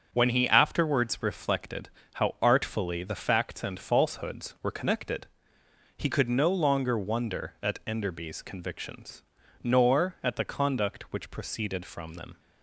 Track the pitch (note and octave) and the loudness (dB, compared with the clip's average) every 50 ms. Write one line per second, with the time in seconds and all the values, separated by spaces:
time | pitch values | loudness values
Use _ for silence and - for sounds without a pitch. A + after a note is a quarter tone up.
0 | _ _ _ B2 B2 B2 A#2+ B2+ B2+ - A2 A#2 D3 - - - E3 D#3 D3 B2+ | _ _ _ 4 4 4 4 2 4 6 6 6 6 6 2 0 2 2 2 2
1 | A#2+ A2+ - - - G#2 - - - - G2 F#2 - - - F2+ - - - - | 2 0 -2 -2 -2 -4 -4 -2 0 0 0 0 -2 -6 -8 -8 -8 -10 -18 -20
2 | - _ _ - A2 - - _ - A#2+ B2 C#3 - - - A2+ F#2 F2 F2 E2+ | -20 _ _ 0 0 0 2 _ 4 6 6 4 2 -2 -2 -2 0 0 -2 -4
3 | F2 G2+ - - - - A#2 A2+ A#2 - - - - G2+ F#2 - - - B2 B2+ | -2 -4 -6 -4 2 2 2 2 2 -2 -8 -6 -6 -4 -6 -6 -2 2 4 4
4 | D#3 - - - - E2 E2+ F2+ - - - _ - G2+ - - - D3+ A3 - | 4 2 -2 -6 -6 -6 -6 -8 -12 -14 -14 _ -4 -4 -4 -2 -2 -2 -2 -2
5 | - - E2+ - - - _ _ _ _ _ _ _ _ _ _ _ _ _ - | -2 -6 -6 -6 -6 -14 _ _ _ _ _ _ _ _ _ _ _ _ _ -4
6 | - C#3 - D3 B2+ A#2+ A#2+ B2+ D3 F3 F#3+ F#3 D#3+ C#3+ C#3 C#3 C3 B2 A#2+ A2 | -4 0 2 2 2 2 2 2 2 2 2 2 2 2 2 2 2 0 0 0
7 | F#2+ G2 A2 A#2+ A#2+ A2 - E2 E2 F#2 - _ - G#2+ G#2 - _ G#2+ A2 A2+ | 0 -2 -2 -2 -2 -2 -4 -4 -6 -8 -10 _ -4 -4 -4 -2 _ -4 -4 -2
8 | G#2 G2 E2+ E2+ E2+ D#2+ D#2+ - - - - F#2 E2+ F#2 F2 - - - - - | -2 -2 -4 -4 -8 -8 -8 -10 -10 -10 -10 -6 -6 -8 -8 -6 -10 -10 -10 -14
9 | A2+ - - - _ _ _ _ _ - _ _ - A#2+ B2 B2+ B2 B2 C3 D3 | -16 -18 -20 -20 _ _ _ _ _ -20 _ _ -2 2 4 6 6 6 4 4
10 | F3 F#3 - _ - B2 - - G#2+ - - - C#3+ C#3+ C#3 A2+ G#2 G2 - - | 2 0 -4 _ -6 -4 -2 -2 -6 -6 -2 -2 0 0 2 0 -2 -2 -2 -8
11 | - - - G2+ - - - - G2+ - - - G#2+ G2+ F#2 F#2 F2+ - - - | -12 -6 -6 -6 -6 -6 -10 -10 -8 -8 -6 -4 -4 -2 -2 -4 -6 -8 -10 -10
12 | E2 D#2+ D#2+ E2+ E2 E2 - _ _ _ _ _ | -10 -8 -10 -10 -12 -12 -14 _ _ _ _ _